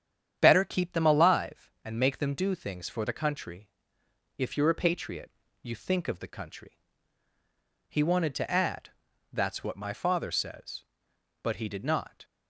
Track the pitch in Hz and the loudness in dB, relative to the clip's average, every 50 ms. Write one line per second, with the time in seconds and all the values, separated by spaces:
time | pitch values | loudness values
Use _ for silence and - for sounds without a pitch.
0 | _ _ _ _ _ _ _ _ - 139 156 180 190 _ - 185 180 - - 165 | _ _ _ _ _ _ _ _ 8 8 8 8 4 _ 0 -2 -2 0 0 2
1 | 165 156 151 147 160 185 175 107 87 82 - _ - _ _ _ _ 113 113 113 | 4 4 6 8 6 6 6 2 0 -6 -12 _ -20 _ _ _ _ -6 -2 2
2 | 127 139 135 - 147 139 143 - 190 196 190 - - 101 92 90 - - - 117 | 2 2 2 0 -2 -2 0 0 0 0 -2 -2 -4 -8 -8 -8 -10 -8 -4 -4
3 | 107 104 113 - 151 147 147 - - 90 85 95 104 _ _ _ _ _ _ _ | -2 -2 -4 -2 -2 -2 -2 -4 -10 -12 -12 -12 -16 _ _ _ _ _ _ _
4 | _ _ _ _ _ _ _ - 135 - - 147 147 156 165 - - 170 170 - | _ _ _ _ _ _ _ -4 -4 -2 0 2 2 2 2 2 0 0 0 0
5 | - - 95 76 - - _ _ _ _ _ _ - 117 117 - - - 185 180 | -6 -8 -8 -8 -10 -12 _ _ _ _ _ _ -10 -10 -10 -8 -2 -2 -2 0
6 | 175 - 98 87 - 92 - - 90 80 - - - - _ _ _ _ _ _ | 0 -4 -6 -6 -8 -12 -10 -12 -12 -10 -12 -16 -18 -20 _ _ _ _ _ _
7 | _ _ _ _ _ _ _ _ _ _ _ _ _ _ _ _ _ _ - 147 | _ _ _ _ _ _ _ _ _ _ _ _ _ _ _ _ _ _ -2 0
8 | 151 165 180 180 170 156 127 - - - 175 185 185 135 92 - - - _ _ | 2 2 2 2 0 -2 -2 -4 -4 -2 0 -2 -2 -2 -4 -8 -14 -20 _ _
9 | _ _ _ _ _ _ - 110 98 95 - - - 104 - 95 104 101 104 - | _ _ _ _ _ _ -2 -2 -2 -2 -2 -6 -6 -6 -6 -4 -6 -6 -6 -2
10 | - 175 185 165 120 - - - 98 90 85 - - - - - _ _ _ _ | -2 0 0 0 -2 -4 -4 -4 -6 -6 -10 -14 -16 -16 -16 -16 _ _ _ _
11 | _ _ _ _ _ _ _ _ - 117 110 98 113 104 101 98 107 143 160 135 | _ _ _ _ _ _ _ _ -4 -4 -4 -2 -4 -4 -4 -4 -2 -2 -2 -2
12 | - - _ _ - _ _ _ _ | -4 -8 _ _ -20 _ _ _ _